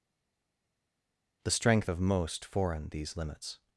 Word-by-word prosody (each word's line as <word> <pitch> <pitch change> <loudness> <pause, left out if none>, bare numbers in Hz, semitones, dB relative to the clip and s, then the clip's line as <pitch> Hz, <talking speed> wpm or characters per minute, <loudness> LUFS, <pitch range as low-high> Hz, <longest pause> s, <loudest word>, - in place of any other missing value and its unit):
The - - -2
strength 110 -5 +5
of 90 -1 -2
most 95 -3 +1
foreign 85 -6 -2
these 75 0 -7
limits. 80 -4 -8
85 Hz, 110 wpm, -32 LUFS, 75-95 Hz, -, strength